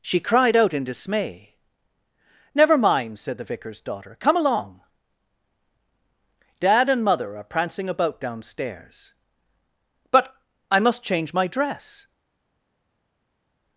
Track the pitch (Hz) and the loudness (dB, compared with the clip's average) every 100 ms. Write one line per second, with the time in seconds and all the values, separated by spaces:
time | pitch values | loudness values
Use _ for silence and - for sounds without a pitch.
0 | - 180 - 240 254 226 208 147 127 123 | -2 -2 2 4 4 4 4 0 -4 -4
1 | - 214 151 87 - _ _ _ _ _ | -2 -4 -4 -10 -20 _ _ _ _ _
2 | _ _ _ _ _ 285 302 302 214 147 | _ _ _ _ _ 2 4 6 4 2
3 | 117 107 - 117 113 120 113 107 - 101 | -2 -6 -6 -6 -8 -8 -8 -10 -8 -10
4 | 95 - 277 339 285 240 98 90 _ _ | -12 -2 0 2 0 -2 -4 -18 _ _
5 | _ _ _ _ _ _ _ _ _ _ | _ _ _ _ _ _ _ _ _ _
6 | _ _ _ _ _ _ 185 220 254 254 | _ _ _ _ _ _ 4 4 4 2
7 | 214 156 107 104 104 170 170 - 190 180 | 2 0 -2 -10 -4 -4 -2 -4 -4 -2
8 | 165 - 127 113 110 - 131 90 - - | -2 -2 -8 -6 -8 -6 -6 -8 -16 -16
9 | - _ _ _ _ _ _ _ _ _ | -16 _ _ _ _ _ _ _ _ _
10 | _ 254 254 _ _ _ _ 196 226 226 | _ 2 2 _ _ _ _ 2 2 0
11 | - 175 160 180 185 254 285 - - - | -2 -2 -2 -2 -2 -2 -4 -4 -8 -10
12 | - _ _ _ _ _ _ _ _ _ | -12 _ _ _ _ _ _ _ _ _
13 | _ _ _ _ _ _ _ | _ _ _ _ _ _ _